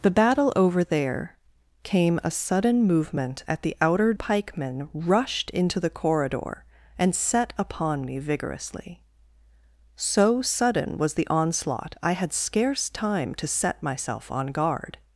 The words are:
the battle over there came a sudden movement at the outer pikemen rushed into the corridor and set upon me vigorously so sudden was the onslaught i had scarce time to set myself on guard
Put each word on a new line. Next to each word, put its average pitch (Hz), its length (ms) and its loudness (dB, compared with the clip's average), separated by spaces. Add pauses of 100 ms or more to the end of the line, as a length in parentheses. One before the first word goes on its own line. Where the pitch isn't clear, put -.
the 196 100 4
battle 247 440 4
over 180 280 4
there 143 540 -2 (460)
came 170 400 4
a 165 80 -2
sudden 233 540 2
movement 151 640 0
at 160 140 -4
the - 180 -4
outer 190 340 4
pikemen 147 800 -4
rushed 185 600 0
into 180 280 0
the 170 100 0
corridor 143 760 -2 (320)
and 180 180 2
set - 420 0
upon 156 460 -2
me 131 140 -6
vigorously 151 840 -6 (960)
so 226 460 2
sudden 240 560 0
was 151 160 0
the - 160 0
onslaught 160 720 -2
i 170 100 0
had 180 220 -2
scarce - 560 -2
time 202 460 -2
to 151 120 -8
set - 340 -2
myself 131 480 -6
on 135 180 -4
guard 151 500 -4 (180)